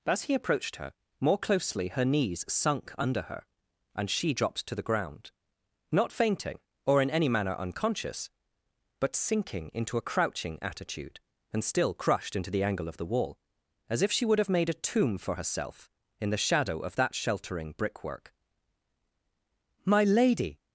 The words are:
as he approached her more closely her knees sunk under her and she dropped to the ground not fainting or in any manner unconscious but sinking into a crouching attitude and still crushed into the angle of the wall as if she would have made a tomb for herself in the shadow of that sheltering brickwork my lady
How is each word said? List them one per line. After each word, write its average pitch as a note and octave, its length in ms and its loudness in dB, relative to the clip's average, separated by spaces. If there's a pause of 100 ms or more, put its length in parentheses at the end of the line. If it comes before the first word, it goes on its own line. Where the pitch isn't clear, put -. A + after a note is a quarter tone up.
as E3+ 180 0
he C#4 100 0
approached - 440 0
her C#2 160 -8 (260)
more D#3 180 4
closely G#2 520 0
her B2 160 0
knees B2+ 420 2
sunk - 500 -2
under B2+ 260 0
her - 220 -10 (500)
and G2+ 140 -2
she B2 240 0
dropped - 340 -2
to G#2+ 100 -8
the G2 60 -2
ground F#2+ 500 -4 (600)
not F#3 200 2
fainting - 480 0 (260)
or C#3 160 6
in C3+ 80 2
any D#3 180 2
manner G#2 280 2
unconscious - 760 -4 (680)
but C3+ 160 0
sinking A2 580 -2
into A#2 240 -2
a A#2 40 2
crouching - 640 -2
attitude - 580 -8 (320)
and A2 120 -2
still B2+ 300 0
crushed - 420 0
into F#2 160 -2
the G2 100 2
angle F#2 260 0
of D#2+ 100 -10
the E2+ 80 -4
wall F#2+ 320 -2 (520)
as A#2+ 120 0
if G#3 100 2
she - 140 0
would G#3+ 120 4
have G3+ 120 0
made E3+ 200 2
a - 100 -4
tomb B2 380 0
for F2 180 -4
herself - 560 -6 (300)
in G#2 100 -2
the G#2 80 0
shadow B2 420 0
of - 160 -6
that B2+ 200 0
sheltering F2 560 -4
brickwork - 640 -6 (1500)
my G#3 180 6
lady G3+ 560 4 (140)